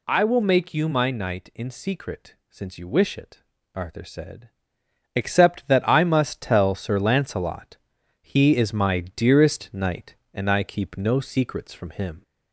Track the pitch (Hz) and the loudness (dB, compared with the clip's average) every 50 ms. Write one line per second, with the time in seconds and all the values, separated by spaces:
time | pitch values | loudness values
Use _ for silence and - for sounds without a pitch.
0 | _ - 131 165 208 220 247 247 214 196 185 180 175 - - 151 151 160 147 127 | _ -2 0 0 0 2 0 0 2 2 2 2 0 -2 -4 -2 -2 0 0 0
1 | 123 131 131 110 95 92 90 90 _ - _ - 120 127 - - - 190 190 - | 0 0 -2 -4 -4 -6 -6 -8 _ -16 _ -10 -10 -10 -10 -8 -6 -6 -6 -6
2 | - - 85 _ _ - _ _ _ _ _ - 98 92 - - 87 90 107 165 | -8 -10 -10 _ _ -20 _ _ _ _ _ -10 -10 -10 -10 -12 -10 -2 2 2
3 | 202 - - - - _ - _ _ _ _ _ _ _ _ 95 90 82 _ 95 | 2 2 -2 -12 -14 _ -20 _ _ _ _ _ _ _ _ -8 -8 -8 _ -14
4 | 90 - - 87 82 90 92 104 117 _ _ _ _ _ _ _ _ _ _ _ | -14 -12 -12 -12 -12 -12 -14 -18 -20 _ _ _ _ _ _ _ _ _ _ _
5 | _ _ _ 123 - - - - 175 170 - - _ - 139 127 - 107 123 151 | _ _ _ -6 -6 2 6 6 6 6 6 -4 _ 2 2 2 4 4 2 2
6 | 180 170 160 156 147 - - _ - - 123 104 98 95 95 - - - 104 98 | 4 4 2 2 0 0 -6 _ -2 2 4 4 4 4 0 -4 -4 -4 -2 0
7 | 98 107 123 139 139 - - 104 90 82 82 - - _ - _ _ _ _ _ | 2 2 2 0 0 -2 -6 -6 -6 -6 -8 -10 -16 _ -20 _ _ _ _ _
8 | _ _ _ _ _ _ _ 139 139 147 147 120 113 101 104 107 98 98 92 90 | _ _ _ _ _ _ _ 4 4 4 4 2 0 0 0 0 0 0 0 -2
9 | 90 90 _ - 113 120 135 147 151 147 - - - - - 95 98 92 87 - | -4 -8 _ 0 2 4 6 6 6 4 2 -4 -14 -12 -6 -4 -4 -4 -4 -6
10 | - - - _ _ _ _ - 98 101 101 101 98 - - 110 95 - - 98 | -12 -20 -20 _ _ _ _ -4 -2 0 0 0 -2 -4 -6 -6 -6 -6 -6 -4
11 | 98 110 123 135 131 - - 131 127 - - - - - - - - 82 - - | -2 0 0 -2 -4 -2 -2 -2 -2 -2 -6 -10 -10 -10 -18 -14 -14 -14 -8 -8
12 | 98 90 80 78 _ _ _ _ _ _ | -8 -8 -8 -12 _ _ _ _ _ _